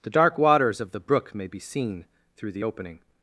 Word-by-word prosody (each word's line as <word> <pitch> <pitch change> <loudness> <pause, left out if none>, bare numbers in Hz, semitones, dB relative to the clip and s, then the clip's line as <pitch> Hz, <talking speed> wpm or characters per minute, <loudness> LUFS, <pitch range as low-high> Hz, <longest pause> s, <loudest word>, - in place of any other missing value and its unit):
The - - -9
dark 165 +1 +4
waters 150 -4 +4
of 105 -5 -9
the - - -9
brook 140 -5 -1
may 100 -2 -8
be 95 +1 -13
seen 105 -8 -7 0.3
through 105 -2 -10
the 100 +3 -6
opening. 90 -6 -8
110 Hz, 225 wpm, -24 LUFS, 95-145 Hz, 0.3 s, dark